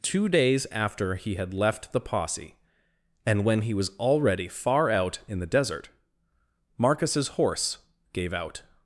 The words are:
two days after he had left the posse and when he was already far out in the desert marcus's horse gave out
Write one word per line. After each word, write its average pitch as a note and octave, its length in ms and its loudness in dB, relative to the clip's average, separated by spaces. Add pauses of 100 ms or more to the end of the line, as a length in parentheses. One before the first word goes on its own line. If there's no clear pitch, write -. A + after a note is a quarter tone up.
two G3+ 280 0
days C3+ 420 4
after G2+ 440 0
he G2 200 -4
had F#2 180 -4
left G#2 380 0
the B2 100 0
posse - 560 -4 (680)
and G2+ 200 2
when A2 160 4
he A2 120 -4
was G2 240 -2
already A#2 500 2
far C3+ 420 0
out F#2 380 0
in G2 120 -6
the E2+ 120 -4
desert G2+ 380 0 (880)
marcus's C#3+ 520 0
horse - 500 -2 (320)
gave F2+ 220 -4
out E2+ 300 -8 (220)